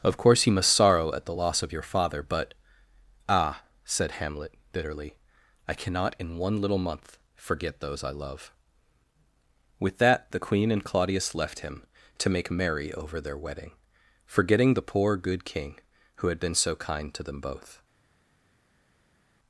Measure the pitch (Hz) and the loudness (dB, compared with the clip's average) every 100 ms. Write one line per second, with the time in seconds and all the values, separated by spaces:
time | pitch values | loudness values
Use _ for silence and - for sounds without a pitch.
0 | - - 120 120 - 95 - - 101 87 | 2 6 6 8 6 4 4 6 8 6
1 | 80 - - 85 87 80 90 80 - 98 | 2 -4 -6 -2 -2 -2 -4 -8 -4 -2
2 | 85 73 73 82 - - _ _ _ - | 0 -4 -4 -4 -4 -10 _ _ _ -20
3 | _ _ - 95 78 73 _ _ - - | _ _ 0 2 2 -4 _ _ -8 -2
4 | 78 - 76 73 76 - _ 92 78 76 | -2 -4 -8 -6 -12 -16 _ -8 -6 -8
5 | 73 - _ _ _ _ - 82 - 90 | -12 -16 _ _ _ _ -8 -6 -4 -2
6 | 95 - 87 82 92 104 101 98 87 78 | -2 -4 -10 -4 -2 0 0 0 0 -4
7 | - - _ _ - 78 85 - 71 69 | -12 -20 _ _ -6 -4 -4 -6 -8 -6
8 | 67 73 71 67 - _ _ _ _ _ | -8 -8 -10 -12 -16 _ _ _ _ _
9 | _ _ _ _ _ _ _ _ 95 - | _ _ _ _ _ _ _ _ -4 4
10 | 120 123 - - - 101 110 107 - 95 | 4 4 0 -8 0 2 2 0 0 0
11 | 90 95 - 82 76 - 76 69 - _ | 2 0 -2 -4 -4 -6 -10 -12 -16 _
12 | - - - 90 - 87 90 76 76 - | -20 -2 0 0 -2 -2 0 -2 -6 -8
13 | 78 80 76 73 76 78 78 _ _ _ | -8 -8 -8 -8 -8 -10 -14 _ _ _
14 | _ _ _ - 90 107 131 123 - 101 | _ _ _ 0 4 6 6 4 2 2
15 | 101 101 90 92 - - 71 - _ _ | 2 2 -2 -4 -4 -8 -8 -14 _ _
16 | _ - 90 82 87 82 87 80 - 76 | _ -4 -4 -2 -2 0 -2 -4 -6 -6
17 | 76 - 71 71 69 67 - - _ _ | -6 -10 -10 -8 -10 -10 -14 -20 _ _
18 | _ _ _ _ _ _ _ _ _ _ | _ _ _ _ _ _ _ _ _ _
19 | _ _ _ _ | _ _ _ _